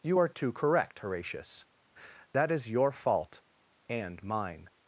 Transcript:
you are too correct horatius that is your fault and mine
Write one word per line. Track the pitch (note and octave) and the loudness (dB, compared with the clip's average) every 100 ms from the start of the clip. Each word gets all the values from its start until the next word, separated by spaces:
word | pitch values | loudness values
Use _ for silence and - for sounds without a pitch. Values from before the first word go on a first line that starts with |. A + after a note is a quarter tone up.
you | D#3 F#3 | 4 4
are | E3 | 4
too | - C3 | 2 -2
correct | - D3 E3 - - | 2 4 4 2 -6
horatius | G2+ F#2 F2 C#2+ - - - _ _ - - - - | -4 -4 -6 -10 -10 -14 -16 _ _ -20 -20 -20 -4
that | C3 D#3 | 0 2
is | D#3+ A2 | 0 0
your | A#2 C#3 | 2 2
fault | C3+ C3 F#2+ D#2 - _ _ _ _ - | 2 2 2 0 -14 _ _ _ _ -8
and | A#2 F#2+ F2 | -6 -6 -10
mine | G2 A2 F#2+ D#2+ D#2 _ | -6 -4 -4 -10 -18 _